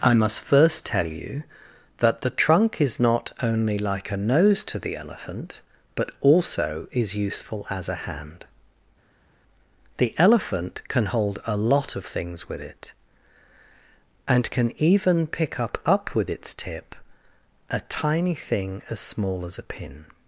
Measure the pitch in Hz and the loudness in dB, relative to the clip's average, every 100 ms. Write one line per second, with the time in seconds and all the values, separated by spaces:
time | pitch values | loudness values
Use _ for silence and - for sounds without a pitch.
0 | 135 117 107 - - 143 160 - - 104 | 6 4 4 0 2 6 6 2 -2 -2
1 | 82 80 - 131 - - - - _ _ | -2 -6 -8 -8 -10 -20 -20 -20 _ _
2 | 117 - 127 - - 170 220 - 139 - | 0 2 -4 0 2 4 4 2 -2 4
3 | 120 117 - - 117 113 110 104 104 98 | 2 2 -2 -4 0 0 0 0 -2 -4
4 | - 98 104 139 202 196 - 101 85 76 | -4 -2 2 4 4 2 -2 -6 -6 -8
5 | 76 - - 95 175 - _ _ _ - | -10 -12 -10 -10 -10 -16 _ _ _ -6
6 | 113 _ 139 170 - - 78 78 95 127 | -6 _ 6 6 4 -2 -2 -4 -4 -2
7 | 107 101 101 - - 107 - 95 90 90 | -2 -2 -2 -4 -8 -10 -6 -6 -4 -6
8 | - 73 73 85 - _ _ _ _ _ | -6 -8 -10 -16 -20 _ _ _ _ _
9 | _ _ _ _ _ _ _ _ - - | _ _ _ _ _ _ _ _ -20 0
10 | 120 - 185 226 - 90 90 - - 127 | 0 4 6 6 2 -4 -4 -8 -2 0
11 | 101 117 104 98 - 104 110 139 - 98 | 2 0 0 -2 -4 0 2 2 0 -10
12 | - - 87 87 - 78 76 - - _ | -6 -6 -6 -10 -8 -8 -8 -14 -20 _
13 | _ _ _ _ _ _ - _ _ _ | _ _ _ _ _ _ -20 _ _ _
14 | _ _ - 123 120 - 117 - 156 196 | _ _ 2 2 2 0 -2 2 2 4
15 | 185 170 160 - 160 - 117 - - 202 | 2 0 -2 -4 -4 -2 -4 -2 0 0
16 | - 113 95 85 - - - 82 _ - | 0 -2 -2 -4 -8 -10 -10 -10 _ -20
17 | - - _ _ _ _ _ 117 - - | -20 -20 _ _ _ _ _ -6 -4 -4
18 | 151 160 180 165 - 110 95 95 - 113 | 0 0 0 -4 -2 -2 -2 -8 -8 -6
19 | - - 101 92 87 - - - 71 71 | -4 -2 -2 -2 -6 -10 -12 -12 -12 -14
20 | 76 _ | -18 _